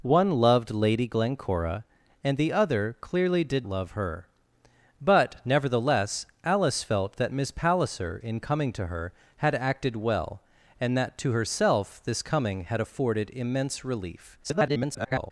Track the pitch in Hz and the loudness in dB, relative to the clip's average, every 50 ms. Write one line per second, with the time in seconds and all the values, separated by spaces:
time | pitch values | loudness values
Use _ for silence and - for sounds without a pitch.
0 | - 123 143 175 196 202 165 120 117 117 120 123 113 - 110 107 107 107 110 113 | 4 4 4 6 6 4 4 6 6 6 6 6 4 0 0 2 4 4 4 2
1 | 123 113 - 113 113 120 139 - - - 92 85 82 82 85 104 - _ _ _ | 0 0 0 0 0 0 -2 -4 -2 -2 0 0 0 -2 -4 -4 -8 _ _ _
2 | _ _ _ _ - 139 139 131 151 160 147 196 214 165 131 104 101 110 117 _ | _ _ _ _ -2 -2 0 0 0 0 2 2 2 2 2 0 0 -2 -6 _
3 | - - - 180 185 180 180 175 165 135 139 135 120 101 95 95 95 87 - 110 | -10 -4 0 0 2 2 2 0 0 0 -2 -2 -2 -2 -4 -4 -4 -4 -4 -4
4 | 101 87 80 87 - _ _ _ _ _ _ _ _ - _ _ _ _ _ _ | -4 -4 -4 -8 -12 _ _ _ _ _ _ _ _ -20 _ _ _ _ _ _
5 | 139 180 196 175 131 - - - - 120 135 147 139 135 123 117 113 143 143 107 | 2 6 6 6 6 2 -2 -10 -2 2 2 2 2 2 0 2 2 4 2 2
6 | 98 104 - - - _ _ _ - 165 190 202 185 143 - - - - 113 98 | 2 0 -4 -10 -10 _ _ _ -2 0 0 2 2 2 0 -2 -2 0 0 0
7 | 95 101 - - 127 - 127 139 139 - - - 156 170 180 185 151 - - - | 0 -2 -2 -4 -4 -2 -2 -4 -4 -4 -4 -2 0 0 2 2 0 -2 -4 -8
8 | 95 82 87 - - 117 110 117 - - 147 151 147 127 - - 98 82 87 82 | -6 -6 -6 -8 -8 -6 -6 -6 -4 -2 -2 -2 -2 -4 -4 -6 -6 -6 -6 -6
9 | 82 90 _ _ _ _ _ _ - 151 139 117 127 135 139 - - 131 113 110 | -8 -8 _ _ _ _ _ _ 0 0 0 0 -2 -2 -2 -2 -4 -4 -4 -2
10 | 104 117 110 90 78 - - 98 _ _ _ _ _ _ _ _ 127 120 123 127 | -2 0 0 0 -2 -4 -10 -16 _ _ _ _ _ _ _ _ -2 0 0 0
11 | 127 110 _ - - 139 113 117 113 - - - 208 208 143 104 98 - - - | 0 -2 _ -4 -2 0 0 0 0 -2 0 2 2 4 4 2 0 -2 -10 -10
12 | _ - 117 - - - - 151 123 104 95 95 90 - 117 110 110 - - - | _ -6 -4 -4 -4 -2 -2 0 0 0 -4 -4 -6 -4 -4 -4 -4 -4 -4 -2
13 | 139 120 110 107 107 - - 131 120 120 127 135 135 139 - - - 131 127 110 | -2 0 0 0 -2 -4 -6 -6 -4 -2 -2 -2 -2 -2 -6 -8 -6 -6 -4 -4
14 | 90 85 - - - - - _ _ - 151 185 233 - - 117 127 147 - - | -4 -8 -10 -12 -20 -20 -20 _ _ -4 0 0 0 0 0 -2 -2 -4 -4 -6
15 | - - 170 - - - | -6 -4 -4 -4 -4 -6